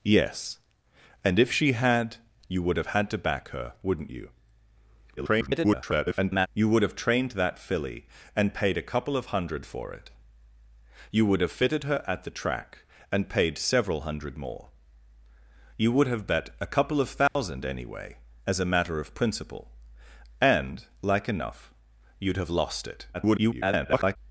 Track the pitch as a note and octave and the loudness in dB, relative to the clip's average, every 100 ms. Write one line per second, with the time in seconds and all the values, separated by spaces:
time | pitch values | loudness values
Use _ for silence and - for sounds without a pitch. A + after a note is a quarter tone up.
0 | G2+ G#2 A1+ - - - _ _ _ _ | 6 4 4 -6 -12 -14 _ _ _ _
1 | - _ G2 F2+ B2+ - D3+ A#2 B2+ A#2+ | -20 _ 2 4 4 4 0 2 2 2
2 | A#2 - _ _ _ F#2 F2 E2 D#2 G#2 | 0 -8 _ _ _ 0 2 0 0 0
3 | G#2 G2+ D#2+ C#2 - C2+ A#1+ - F#2+ E2 | 0 -2 -2 -4 -8 -10 -10 -6 -4 -2
4 | - B1 G1+ _ _ _ _ _ _ _ | -4 -14 -16 _ _ _ _ _ _ _
5 | _ - - A2 A2+ C#3 G#2+ G#2 - D#2 | _ -10 0 0 2 0 2 2 0 0
6 | - - F#2+ F#2+ F#2 - G#2+ A2 G2+ - | 0 0 0 0 0 2 4 4 2 0
7 | - A#2+ B2+ G2+ F2+ - - F2+ C2+ A#1 | 0 0 0 0 -2 -2 -4 -4 -4 -10
8 | - - - - G2+ - G2+ E2+ - G#2 | -16 -20 -6 0 0 2 0 0 -2 -4
9 | C#3 C3+ - G2+ E2+ D2+ B1+ B1 G#1 G1+ | -2 -4 -2 -4 -2 -6 -8 -10 -10 -12
10 | - - - - - - - - - - | -18 -20 -20 -20 -20 -20 -20 -20 -20 -20
11 | - G#2+ G#2+ F#2+ F2 - C3 D3+ C#3 C#3+ | -2 2 4 4 2 2 0 2 -2 -4
12 | - F#2 - - F2+ A#1 - - _ - | -2 -6 -6 -6 -4 -4 -8 -20 _ -20
13 | - G2 F#2+ A2 E2+ D2+ - B2+ G2 D#2 | -2 -2 0 2 2 0 0 0 0 -4
14 | D#2 D2+ C#2+ C2+ C2 G1+ - - _ - | -4 -6 -8 -10 -10 -10 -16 -20 _ -20
15 | - - - - - - - - A2+ B2+ | -20 -20 -20 -20 -20 -20 -20 0 2 4
16 | C3+ A#2 F#2 E2 - - - - C#3+ D3 | 2 0 0 -2 -2 -12 -2 0 0 0
17 | C3 - C#3 C#3+ G2 C2+ C#2 C2 A#1 G#1 | -2 0 0 0 -4 -6 -6 -6 -10 -12
18 | G1+ - - - - F#2 F2+ F2+ F2 D#2 | -14 -16 -20 -10 -4 0 2 2 2 -4
19 | D2+ - A#2 - - - - - - - | -6 -2 -2 -2 -10 -14 -16 -20 -20 -20
20 | - - - - C#3 F#2+ C2 C2 - _ | -20 -20 -20 2 4 4 0 -10 -14 _
21 | G2 G2+ - G2 A#1 - - _ _ _ | 0 0 0 -4 -4 -10 -20 _ _ _
22 | - - F#2+ F#2 E2 E2+ D2+ - - - | -20 -4 -2 -2 0 0 0 -4 -10 -14
23 | - F2+ G2+ G#2 A2 A#2+ F2 E2+ C#2 - | -12 -2 2 4 2 2 0 0 2 2
24 | F#2+ - - | 2 -2 -14